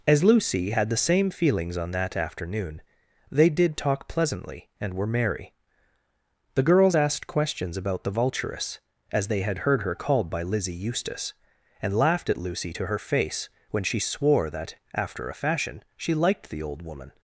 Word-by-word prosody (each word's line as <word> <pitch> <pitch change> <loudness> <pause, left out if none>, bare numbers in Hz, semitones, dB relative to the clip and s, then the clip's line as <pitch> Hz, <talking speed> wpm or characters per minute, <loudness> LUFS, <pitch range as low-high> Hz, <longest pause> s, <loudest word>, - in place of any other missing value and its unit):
As 150 +1 +7
Lucy 190 - +5
had 110 -1 +1
the 115 - 0
same 185 - +4
feelings 90 - 0
on 85 0 -4
that 95 +1 -2
afternoon, 85 0 -4 0.5
they 155 +4 +7
did 170 -1 +2
talk 135 -1 -1
pleasantly 165 -2 -3
and 100 -3 -5
were 100 +2 -2
merry. 115 -1 -1 1.0
The 130 - +4
girls 180 +2 +7
asked 150 -1 +2
questions 150 - -2
about 95 -1 -3
the 100 - -2
Vulturess, 120 +4 -2 0.3
as 105 -1 0
they 105 -3 0
had 95 -1 -2
heard 140 -6 +2
her 90 -2 -1
called 80 - 0
by 85 - -3
Lizzie 95 0 -2
Eustace, 105 +7 -4 0.5
and 100 +1 -1
laughed 160 +9 +3
at - - +1
Lucy 90 -1 -5
to - - -5
her - - -1
face - - -1 0.2
when - - -2
she - - 0
swore 145 - +2
that, 80 +1 -8 0.2
after - - -4
a - - -8
fashion, - - -2
she 165 - -1
liked 175 +6 +1
the 75 0 -7
old 75 +1 -7
woman. 70 -5 -12
105 Hz, 175 wpm, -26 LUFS, 90-150 Hz, 1.0 s, As